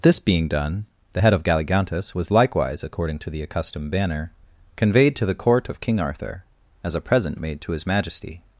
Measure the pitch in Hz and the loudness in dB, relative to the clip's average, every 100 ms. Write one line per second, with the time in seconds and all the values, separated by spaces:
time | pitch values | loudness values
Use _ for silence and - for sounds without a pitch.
0 | 165 180 - 87 78 73 73 95 107 _ | 6 4 2 2 2 -2 -2 -4 -8 _
1 | _ 98 110 95 85 80 80 92 92 85 | _ 2 4 4 2 0 2 0 0 -4
2 | - 92 85 104 131 - 65 69 78 - | -4 -6 2 4 4 2 -2 -4 -8 -4
3 | 82 76 - 78 76 85 - 85 76 92 | -4 -4 -8 -8 -6 -6 -6 -6 -4 -2
4 | 95 78 82 _ - _ - - 107 107 | -2 -2 -6 _ -20 _ -20 0 4 6
5 | 143 139 95 92 - 123 - - - 110 | 4 2 -2 0 2 2 0 -8 -2 0
6 | 76 69 53 90 _ _ _ _ 87 80 | -2 -4 -10 -10 _ _ _ _ -4 -4
7 | - 127 85 - 80 73 - 80 92 101 | 0 0 0 -6 -8 -8 -6 -6 0 -2
8 | 98 - - 85 _ | -2 -8 -12 -16 _